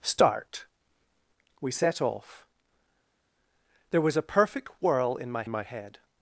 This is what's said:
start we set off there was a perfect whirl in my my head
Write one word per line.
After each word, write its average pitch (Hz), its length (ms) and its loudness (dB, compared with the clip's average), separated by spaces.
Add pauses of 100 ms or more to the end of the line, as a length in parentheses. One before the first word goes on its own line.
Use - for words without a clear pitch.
start - 600 0 (960)
we 131 120 -4
set - 280 0
off 110 460 -4 (1500)
there 170 80 4
was 151 160 2
a 156 60 2
perfect - 460 2 (140)
whirl 127 320 2
in 123 160 -8
my 117 180 -6
my 107 140 -4
head 101 340 -12 (240)